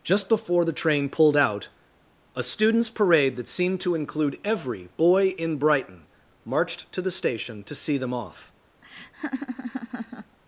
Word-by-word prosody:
Just 195 Hz, +2 st, +2 dB
before 175 Hz, -6 st, +1 dB
the 165 Hz, -, -2 dB
train 145 Hz, -4 st, 0 dB
pulled 150 Hz, -1 st, +3 dB
out 105 Hz, -8 st, +1 dB, 0.6 s
a 125 Hz, -, -4 dB
students' 220 Hz, -, +3 dB
parade 170 Hz, -, +2 dB
that 125 Hz, -1 st, -8 dB
seemed 180 Hz, 0 st, +2 dB
to 180 Hz, -1 st, +2 dB
include 150 Hz, -2 st, -3 dB
every 125 Hz, -, -4 dB
boy 185 Hz, +4 st, +4 dB
in 165 Hz, -2 st, -3 dB
Brighton 135 Hz, -, -1 dB, 0.4 s
marched -, -, -2 dB
to -, -, -2 dB
the 185 Hz, 0 st, -2 dB
station 120 Hz, -, -2 dB
to 145 Hz, -, -6 dB
see 145 Hz, 0 st, +5 dB
them 130 Hz, -2 st, -5 dB
off. 125 Hz, -, -10 dB
155 Hz, 145 wpm, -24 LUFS, 130-185 Hz, 0.6 s, see